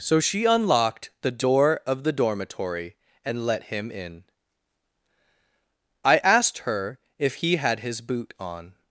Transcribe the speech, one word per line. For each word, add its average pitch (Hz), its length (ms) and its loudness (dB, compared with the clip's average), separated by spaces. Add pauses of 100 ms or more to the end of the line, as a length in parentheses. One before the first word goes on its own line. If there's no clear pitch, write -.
So 160 180 2
she 202 260 -2
unlocked 185 680 2 (100)
the 135 80 -2
door 131 560 2
of 135 180 -4
the 151 80 0
dormitory 98 840 -4 (280)
and 120 220 -6
let 113 200 -2
him 107 260 -6
in. 87 320 -12 (1800)
I 143 140 6
asked 220 420 2
her 107 380 -4 (220)
if 139 160 0
he 170 220 0
had 117 240 0
his 117 200 -6
boot 120 380 -6
on. 87 340 -10 (160)